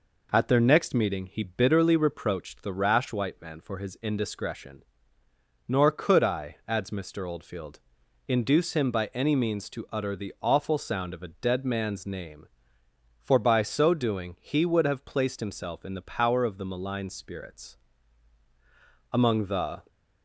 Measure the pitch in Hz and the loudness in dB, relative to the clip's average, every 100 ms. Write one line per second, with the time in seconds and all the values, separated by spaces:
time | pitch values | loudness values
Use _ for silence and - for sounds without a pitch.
0 | _ _ _ 110 - 120 120 156 - 123 | _ _ _ 0 4 4 6 4 4 0
1 | 107 95 95 - 95 - 127 160 165 165 | 0 -2 -6 -6 -8 2 4 4 4 4
2 | 151 - 113 95 - - 101 95 98 113 | 2 0 -2 -2 -6 -10 -8 -2 2 2
3 | - 104 95 - 82 80 - 95 98 - | 0 -4 -6 -8 -16 -16 -10 -8 -8 -6
4 | 110 104 104 - 95 - 76 67 _ _ | -4 -4 -4 -4 -8 -8 -14 -20 _ _
5 | _ _ _ _ _ _ - 131 147 147 | _ _ _ _ _ _ -2 4 4 2
6 | - 185 113 82 73 - - 110 98 101 | 4 4 4 -2 -8 -14 -4 -4 -2 -8
7 | 92 104 90 85 - 85 76 - _ _ | -6 -8 -6 -8 -10 -12 -12 -16 _ _
8 | _ _ - 127 113 151 175 160 135 113 | _ _ -2 0 4 2 2 0 0 0
9 | 107 120 147 143 117 104 - - - 110 | -2 -2 0 2 0 -2 -6 -12 -8 -6
10 | 101 98 98 - 113 143 - 151 - 98 | -4 -6 -8 -6 0 0 2 -4 -2 -4
11 | 90 87 85 - 123 127 131 117 107 101 | -4 -8 -12 -4 0 0 0 -2 -2 -4
12 | 101 95 85 76 - _ _ _ _ _ | -6 -8 -8 -14 -20 _ _ _ _ _
13 | _ _ - 131 117 113 104 - 156 170 | _ _ 2 4 6 4 2 2 2 4
14 | 120 98 87 87 - 147 170 170 147 139 | 0 -2 -6 -12 -2 0 2 2 2 -2
15 | - 139 131 - 107 - 90 - 95 95 | -2 0 0 -2 -6 -6 -8 -8 -8 -10
16 | - - 120 123 120 95 95 92 95 98 | -8 0 2 4 0 -2 -8 -6 -6 -6
17 | 98 - - 85 - - - _ _ _ | -6 -10 -12 -12 -12 -18 -20 _ _ _
18 | _ _ _ _ _ _ _ _ _ _ | _ _ _ _ _ _ _ _ _ _
19 | _ 123 120 110 98 98 78 82 _ _ | _ 2 4 2 0 -2 -4 -6 _ _
20 | _ _ | _ _